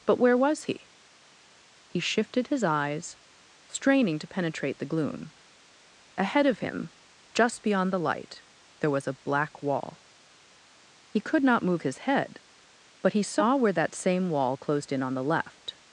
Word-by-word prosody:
But 210 - +4
where 245 0 +7
was 290 +4 +2
he? - - -6 1.0
He 180 - -4
shifted 220 +6 0
his 285 -6 0
eyes, 150 -1 -1 0.5
straining 260 - +3
to - - -10
penetrate 160 -7 -4
the - - -7
gloom. 160 -2 -3 0.8
Ahead 280 +10 +3
of 255 -7 +3
him, - - -6 0.4
just 230 +1 +3
beyond 190 -4 +1
the 190 - +1
light, 155 - -4 0.4
there 155 - +2
was 140 -1 -1
a 135 0 -5
black 145 +1 -2
wall; 140 -1 -4 1.1
he 220 - 0
could 315 +7 +1
not 235 -7 +5
move 175 -2 +1
his 140 - -5
head, 275 - +1 0.6
but 190 0 +3
he 210 -1 +2
saw 240 +7 +3
where 225 -7 +4
that 160 -3 0
same 185 -1 0
wall 135 -3 +1
closed 145 -1 -3
in 135 -1 -1
on 130 0 -3
the 130 0 -3
left. 160 +2 -2
185 Hz, 160 wpm, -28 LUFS, 145-230 Hz, 1.1 s, where